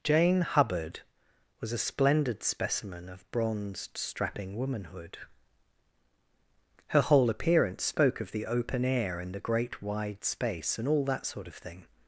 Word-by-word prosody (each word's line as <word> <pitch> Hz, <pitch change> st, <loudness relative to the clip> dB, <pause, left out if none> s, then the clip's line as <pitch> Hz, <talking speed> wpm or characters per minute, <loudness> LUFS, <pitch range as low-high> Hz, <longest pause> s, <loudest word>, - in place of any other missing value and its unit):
Jane 170 Hz, +5 st, +5 dB
Hubbard 95 Hz, -, +1 dB, 0.6 s
was 110 Hz, +1 st, -5 dB
a -, -, -1 dB
splendid 140 Hz, -2 st, +2 dB
specimen 90 Hz, -2 st, -2 dB
of 90 Hz, +1 st, -16 dB
bronzed, 110 Hz, -4 st, -3 dB
strapping 100 Hz, 0 st, -4 dB
womanhood. 110 Hz, -10 st, -6 dB, 1.7 s
Her -, -, +5 dB
whole 135 Hz, -5 st, +6 dB
appearance 115 Hz, -, +2 dB
spoke -, -, +3 dB
of -, -, -7 dB
the 110 Hz, 0 st, -4 dB
open 120 Hz, +2 st, -1 dB
air 115 Hz, -9 st, 0 dB
and 90 Hz, +2 st, -7 dB
the 100 Hz, -, -7 dB
great 115 Hz, +1 st, -2 dB
wide 105 Hz, 0 st, -5 dB
space 100 Hz, -, -1 dB
and 115 Hz, -, -3 dB
all 150 Hz, -1 st, +3 dB
that 135 Hz, -1 st, -2 dB
sort 95 Hz, -4 st, -6 dB
of 85 Hz, -, -17 dB
thing. 90 Hz, +1 st, -13 dB
110 Hz, 145 wpm, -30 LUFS, 95-130 Hz, 1.7 s, whole